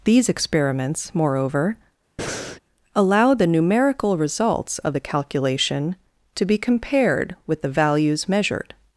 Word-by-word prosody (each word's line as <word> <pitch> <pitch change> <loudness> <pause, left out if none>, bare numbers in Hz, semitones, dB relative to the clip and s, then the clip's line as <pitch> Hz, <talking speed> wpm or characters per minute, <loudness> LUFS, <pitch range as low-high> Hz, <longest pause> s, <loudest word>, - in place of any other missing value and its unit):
These 230 0 +5
experiments, 145 -4 -1
moreover, 145 - 0 1.2
allow 210 +6 +5
the 195 -9 +2
numerical 205 +5 +2
results 155 +9 -1
of 155 -2 -4
the 145 - -3
calculation 140 +3 -2 0.4
to 205 - 0
be 210 +2 +2
compared 240 -3 0
with 155 -1 -3
the 135 - -2
values 150 +3 +1
measured. 200 0 -1
165 Hz, 115 wpm, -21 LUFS, 145-210 Hz, 1.2 s, These